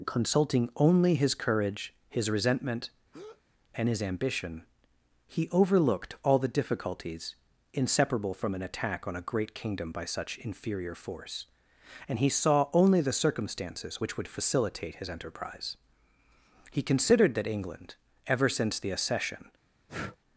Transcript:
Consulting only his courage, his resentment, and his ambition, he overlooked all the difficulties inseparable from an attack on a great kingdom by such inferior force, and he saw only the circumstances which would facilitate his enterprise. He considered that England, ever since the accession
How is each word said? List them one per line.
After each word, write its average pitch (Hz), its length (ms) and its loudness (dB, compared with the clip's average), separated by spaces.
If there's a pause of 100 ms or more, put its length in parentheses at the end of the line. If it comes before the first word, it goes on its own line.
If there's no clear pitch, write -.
Consulting 123 680 0
only 175 400 6
his 135 200 2
courage, 104 580 -2 (160)
his 110 200 -2
resentment, 120 600 0 (840)
and 113 140 0
his 110 140 0
ambition, 92 640 -4 (640)
he - 260 -4
overlooked 175 720 4
all 139 140 6
the 131 100 2
difficulties 92 880 -4 (380)
inseparable 117 600 0
from 101 200 -2
an 92 80 -4
attack 95 440 -6
on 90 100 -4
a 90 60 -6
great 110 320 -4
kingdom 90 380 -6
by 85 140 -8
such - 340 -8
inferior 95 560 -6
force, - 520 -12 (600)
and 127 140 -4
he 139 80 4
saw 147 440 4
only 185 280 6
the 131 120 0
circumstances 95 880 -4
which - 180 -4
would 101 100 -6
facilitate 104 680 -2
his 92 140 -8
enterprise. - 680 -10 (920)
He 139 120 0
considered 147 540 4
that 107 120 -2
England, 95 480 -6 (300)
ever 127 240 2
since 110 300 -2
the 98 120 -4
accession - 580 -4 (880)